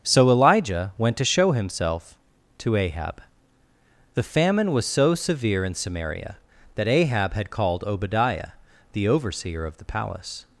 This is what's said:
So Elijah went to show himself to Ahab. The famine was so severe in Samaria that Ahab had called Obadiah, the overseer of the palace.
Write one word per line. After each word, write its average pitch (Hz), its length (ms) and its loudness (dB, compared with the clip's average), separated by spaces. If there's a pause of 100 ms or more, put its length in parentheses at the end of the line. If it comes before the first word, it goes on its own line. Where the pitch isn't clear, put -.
So 127 260 6
Elijah 123 680 4
went 117 200 0
to 135 80 -2
show 185 260 2
himself 92 640 -2 (440)
to 113 160 0
Ahab. 82 460 -4 (960)
The 120 80 0
famine 190 480 0
was 120 140 0
so 147 300 2
severe 117 480 -2
in 92 120 -4
Samaria 85 640 -8 (380)
that 104 120 -2
Ahab 120 460 2
had 104 160 -4
called 90 360 -2
Obadiah, 104 680 -2 (400)
the 101 140 -2
overseer 95 580 -2
of 78 120 -10
the - 80 -18
palace. 101 600 -10 (160)